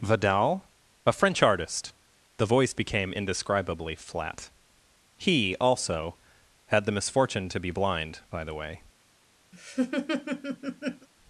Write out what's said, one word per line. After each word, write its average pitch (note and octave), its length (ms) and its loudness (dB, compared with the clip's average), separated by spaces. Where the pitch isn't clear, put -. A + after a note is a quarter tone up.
"Vidal?" G#2+ 640 2
"A A#2+ 60 6
French F#3 320 4
artist." F#2+ 500 2
The A2 100 2
voice B2 260 4
became G2 400 -2
indescribably F2+ 880 -2
flat. - 540 -8
"He, A#2 440 2
also, F2 580 0
had G#2+ 180 2
the G#2+ 80 0
misfortune G#2 560 0
to F2 120 -4
be F2 120 -4
blind, E2+ 580 -2
by E2 160 -6
the D#2 80 -8
way." D#2 300 -10